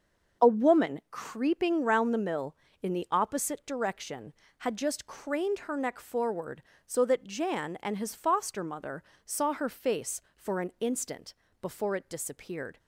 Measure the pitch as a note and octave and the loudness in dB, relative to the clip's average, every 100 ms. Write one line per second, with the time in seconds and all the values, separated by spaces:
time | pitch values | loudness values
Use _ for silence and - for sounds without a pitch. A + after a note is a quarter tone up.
0 | _ _ _ _ A#3+ A3 C#4 E4 E3 C#3+ | _ _ _ _ 6 8 6 6 4 -4
1 | _ - - A3 C4+ F4 F4 E4 A#3 A3 | _ -14 -12 -2 0 2 2 2 4 4
2 | A#3 A#3 F#3+ D#3+ C#3 _ _ _ F#3 F3+ | 4 2 0 -2 -2 _ _ _ -2 -2
3 | F3 F3+ A3 C#4+ - C#4+ - C4 G#3 - | 2 2 2 0 -4 -6 -6 -2 -2 -4
4 | - C3+ A2+ - _ _ B3+ G#3 C#4+ - | -10 -10 -12 -18 _ _ -4 0 -2 -2
5 | - - - D4 F#4+ G4+ - D4 B3+ - | -10 -12 -4 -2 0 -2 -4 -2 -4 -6
6 | - A#3+ A#3 F3+ D#3 C3 - - _ - | -6 -2 0 -2 -6 -10 -16 -20 _ 0
7 | B3 B3+ G3 G3+ F4+ A#3 D3+ F3 G3+ G3+ | 4 2 0 -4 -2 -2 -4 -6 -4 -4
8 | A3 - D#4+ F#4+ - G#3 E3 D3+ C#3 C#3+ | -6 -2 2 2 0 -6 -6 -6 -8 -10
9 | - - - - D4 D4 C4+ - C4 F#3 | -12 -20 -10 0 0 0 -4 -2 0 0
10 | C3 - _ _ - F#3 F3+ _ A#3 B3+ | -2 -10 _ _ -4 -2 -2 _ -2 -2
11 | - C#3 - - _ _ F3+ - G#3 F#3+ | -4 -10 -12 -20 _ _ -10 -4 -2 -2
12 | - E3 - - - E3+ B2 - | -4 -8 -8 -10 -10 -8 -8 -12